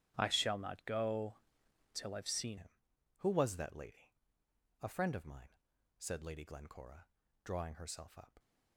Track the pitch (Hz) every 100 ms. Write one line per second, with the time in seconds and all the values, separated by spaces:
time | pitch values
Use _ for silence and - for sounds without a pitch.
0 | _ - 110 - 113 101 95 98 - 110
1 | 113 110 107 - _ _ _ _ _ -
2 | 101 104 - - 120 98 90 _ _ _
3 | _ _ 190 180 131 90 78 76 62 -
4 | - _ _ _ _ _ _ _ 110 -
5 | 185 110 80 69 62 _ _ _ _ _
6 | - 85 80 78 76 71 73 - 62 71
7 | - _ _ _ - 90 82 80 82 -
8 | 82 - - - _ _ _